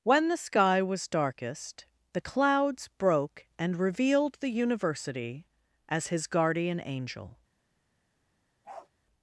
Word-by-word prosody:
When 290 +8 +5
the 345 - +1
sky 190 -9 +4
was 190 -1 -2
darkest, 140 -4 -4 0.3
the 180 - -2
clouds 275 +3 +2
broke 155 -7 +1
and 170 +1 -1
revealed 265 +10 +2
the 275 - -2
university 160 - -3 0.4
as 160 -1 -2
his 170 -2 -2
guardian 170 +1 +1
angel. 130 -3 -9
180 Hz, 105 wpm, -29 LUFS, 155-245 Hz, 0.4 s, When